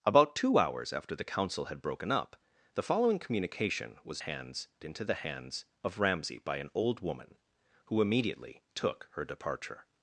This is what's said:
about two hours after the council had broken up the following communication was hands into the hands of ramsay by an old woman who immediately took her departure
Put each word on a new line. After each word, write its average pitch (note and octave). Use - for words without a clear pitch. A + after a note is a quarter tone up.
about C#3+
two B3+
hours B1+
after D2
the -
council F#2
had C#2+
broken D2+
up A#2
the -
following A3
communication F#2
was D#2
hands C2
into D#2
the G#2
hands C2
of -
ramsay F2
by C#2+
an C#2+
old A#2
woman C#2
who A2
immediately G#2
took -
her -
departure -